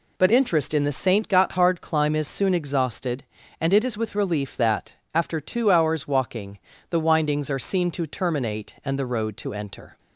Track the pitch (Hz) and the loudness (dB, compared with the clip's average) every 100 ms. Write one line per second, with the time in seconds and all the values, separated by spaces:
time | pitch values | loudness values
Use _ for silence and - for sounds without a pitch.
0 | _ _ 180 240 254 160 - 151 143 - | _ _ 2 4 2 0 0 0 0 0
1 | 190 196 214 185 190 185 180 180 - 156 | 0 0 2 0 2 2 2 0 -4 0
2 | 151 151 147 - 196 180 143 139 127 - | 2 0 -4 -2 0 0 0 0 0 -2
3 | 127 127 - _ - _ 165 202 240 208 | -6 -6 -8 _ -20 _ 2 2 2 -4
4 | 226 208 196 160 135 - 117 101 - _ | -4 -2 0 0 -2 0 2 2 -4 _
5 | _ 165 - 160 - 240 220 175 160 156 | _ -4 -2 -4 -4 0 4 4 4 -2
6 | 147 135 123 117 98 101 _ - _ 170 | 0 0 0 -6 -8 -12 _ -20 _ -2
7 | 160 160 151 147 139 139 - 185 175 - | 2 2 2 -2 -2 -4 -2 0 0 -2
8 | 156 - 180 156 120 107 - - 139 139 | -6 -2 -2 0 -2 -4 -8 -10 -4 -4
9 | 127 117 110 107 139 104 104 - - _ | -2 -2 -2 -4 -6 -6 -8 -10 -18 _
10 | _ | _